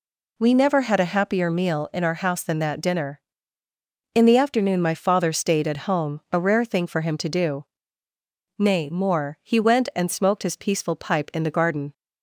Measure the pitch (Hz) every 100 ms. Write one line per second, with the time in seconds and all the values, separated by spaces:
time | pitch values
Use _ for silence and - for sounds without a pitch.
0 | _ _ _ _ 226 254 285 285 240 196
1 | 175 196 202 190 175 170 180 151 151 175
2 | 165 165 190 180 - 156 156 147 180 180
3 | 143 143 _ _ _ _ _ _ _ _
4 | _ 233 233 240 277 226 196 185 165 165
5 | - 180 170 156 - 160 151 143 - 185
6 | 151 151 _ 175 185 220 240 185 175 165
7 | 160 156 160 180 170 139 - _ _ _
8 | _ _ _ _ _ - 202 185 147 175
9 | 190 170 143 - _ 226 214 247 240 -
10 | 180 - 190 208 175 - - 196 - 160
11 | - 165 147 165 160 170 165 151 143 _
12 | _ _